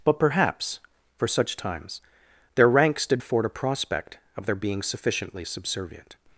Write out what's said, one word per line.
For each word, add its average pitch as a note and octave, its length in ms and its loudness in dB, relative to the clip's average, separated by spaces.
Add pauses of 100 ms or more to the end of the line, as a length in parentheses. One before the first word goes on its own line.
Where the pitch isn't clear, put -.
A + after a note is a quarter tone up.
But D3+ 160 4
perhaps, D3+ 600 0 (380)
for A#2 100 0
such - 280 0
times, E2 460 -10 (540)
their A#2+ 140 8
ranks D3 360 4
did B2+ 160 0
afford A#2 280 0
a A2 60 -2
prospect - 680 -6 (180)
of G2 80 -10
their G2+ 120 0
being G2 260 -4
sufficiently F#2+ 640 -6
subservient. F2 720 -10 (200)